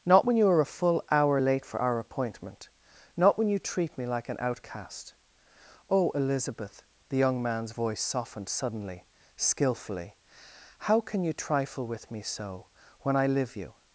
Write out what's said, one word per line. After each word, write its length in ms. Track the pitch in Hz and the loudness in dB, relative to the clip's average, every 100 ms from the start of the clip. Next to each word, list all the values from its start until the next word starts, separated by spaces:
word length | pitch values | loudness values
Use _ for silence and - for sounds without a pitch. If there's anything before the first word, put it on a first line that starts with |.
"Not 220 | 175 190 | 8 6
when 100 | 247 | 6
you 120 | 233 208 | 4 6
are 140 | 170 | 6
a 40 | |
full 380 | 143 - 175 170 - | 2 0 0 0 2
hour 280 | 147 147 139 | 4 4 4
late 280 | 135 135 - | 4 0 -2
for 180 | - | -2
our 180 | 123 117 | 0 -2
appointment? 680 | 113 - 120 - 95 - - _ _ - - - | -4 -4 -4 -6 -14 -16 -20 _ _ -20 -12 2
Not 220 | 185 - | 4 4
when 100 | 214 | 0
you 80 | 202 | 0
treat 400 | - - 165 - | -2 -4 -4 -4
me 80 | |
like 240 | 123 120 - | -4 -4 -4
an 80 | 120 | -4
outcast? 760 | 123 120 - 110 98 - - _ _ _ _ - - - _ | -4 -4 -10 -12 -12 -16 -18 _ _ _ _ -20 -20 -20 _
Oh, 220 | 196 175 | 2 2
Elizabeth," 720 | 147 135 135 135 117 101 - _ _ _ | 0 0 0 -4 -8 -10 -12 _ _ _
the 80 | 131 | 2
young 240 | 131 127 | 2 2
man's 300 | 120 113 113 | -2 -2 -4
voice 320 | 110 117 107 | -4 -4 -2
softened 480 | - 131 117 110 95 | -4 -4 -6 -10 -8
suddenly, 560 | - 127 110 101 90 _ _ _ - | -6 -4 -6 -8 -10 _ _ _ -6
skillfully 800 | - - 135 120 - 92 87 _ _ - - - - - | -4 0 0 0 -6 -8 -8 _ _ -20 -20 -20 -20 -10
"how 200 | - 226 | 0 0
can 240 | - 196 | 2 -2
you 80 | 170 | -2
trifle 560 | - - 143 135 - 120 | -4 -2 0 0 -6 -6
with 240 | 113 - | -8 -8
me 100 | 110 | -10
so, 460 | - - 104 92 - _ - _ | -8 -8 -8 -10 -16 _ -20 _
when 140 | 139 135 | 0 2
I 120 | 135 | 2
live 280 | 135 123 | 0 -2
you?" 200 | 104 80 - _ | -6 -12 -14 _